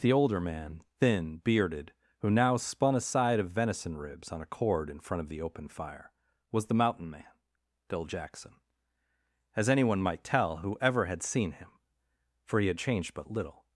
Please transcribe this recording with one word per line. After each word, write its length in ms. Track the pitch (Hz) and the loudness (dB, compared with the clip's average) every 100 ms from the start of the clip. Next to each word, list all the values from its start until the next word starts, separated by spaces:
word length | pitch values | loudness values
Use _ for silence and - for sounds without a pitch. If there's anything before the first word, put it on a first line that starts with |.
The 100 | 120 | 6
older 280 | 135 143 98 | 4 4 2
man, 420 | 87 78 78 80 _ _ | -2 -6 -10 -14 _ _
thin, 380 | 127 101 80 80 | 4 4 -2 -4
bearded, 560 | - 113 92 76 73 _ _ _ | 2 4 4 -2 -12 _ _ _
who 100 | 104 | 2
now 260 | 107 123 123 | 4 4 2
spun 380 | - - 135 | -2 0 2
a 60 | 131 | 2
side 380 | - 135 120 113 | 0 0 2 2
of 120 | 90 | 0
venison 460 | 90 117 92 85 78 | -2 -2 -2 -6 -8
ribs 340 | 73 71 - | -10 -14 -10
on 100 | 82 | -10
a 60 | 78 | -10
cord 420 | - 107 85 76 | -2 0 0 -2
in 100 | 73 | -10
front 220 | - 90 | -6 -6
of 80 | 76 | -4
the 140 | 78 | -6
open 240 | 82 - 73 | -8 -8 -14
fire, 440 | - 73 71 - _ _ _ _ | -10 -12 -12 -20 _ _ _ _
was 140 | 113 | -4
the 80 | 104 | 2
mountain 340 | 113 117 - 85 | 2 2 0 -12
man, 200 | 76 - _ _ _ _ _ _ | -14 -20 _ _ _ _ _ _
Bill 180 | 87 | -6
Jackson, 500 | 80 90 78 - - - _ _ _ _ _ _ _ _ _ | -6 -8 -8 -14 -20 -20 _ _ _ _ _ _ _ _ _
as 140 | - 107 | -2 2
anyone 320 | 135 123 98 | 4 4 4
might 220 | 92 85 | 0 -2
tell 340 | - 139 92 80 | 0 2 2 -2
who 180 | 98 107 | -6 0
ever 240 | 131 127 | 0 2
had 160 | 92 87 | 0 -4
seen 300 | - 131 92 | -2 -2 -2
him, 260 | - - _ _ _ _ _ _ _ | -4 -18 _ _ _ _ _ _ _
for 160 | - 110 | -2 0
he 60 | |
had 140 | 98 85 | 0 0
changed 340 | - 120 - | -2 -2 -4
but 160 | 76 73 | -10 -8
little. 360 | 110 76 - _ | -6 -6 -12 _